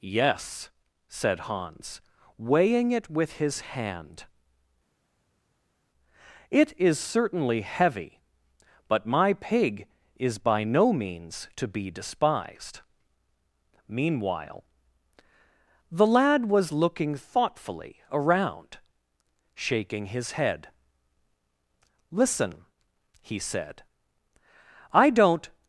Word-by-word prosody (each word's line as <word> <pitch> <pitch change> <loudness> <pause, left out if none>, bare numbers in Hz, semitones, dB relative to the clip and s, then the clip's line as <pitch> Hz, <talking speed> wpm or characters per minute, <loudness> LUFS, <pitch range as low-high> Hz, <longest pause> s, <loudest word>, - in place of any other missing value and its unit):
"Yes," - - -1 0.4
said - - -2
Hans, - - -9 0.4
weighing 190 - +3
it 235 -3 -2
with 160 -1 -2
his 150 -3 -3
hand, 100 - -9 2.2
"it 300 +1 +4
is 175 -4 +4
certainly 165 - -1
heavy, 175 - -1 0.7
but 110 0 0
my 185 - +3
pig 125 - -1 0.3
is 125 -4 -3
by 105 +1 +1
no 185 - +4
means 85 - -7
to - - -4
be 100 -1 -7
despised." 150 - -3 1.1
Meanwhile 105 - -3 1.3
the 210 +6 +5
lad 255 +3 +5
was 200 -6 +2
looking 160 -1 -1
thoughtfully 250 - -4
around, 175 +7 0 0.8
shaking 105 -1 -3
his 120 +4 -6
head. - - -2 1.4
"Listen," 250 +6 0 0.6
he - - -8
said, - - -6 1.1
"I 275 - +8
don't 195 - +4
155 Hz, 85 wpm, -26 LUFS, -, 2.2 s, I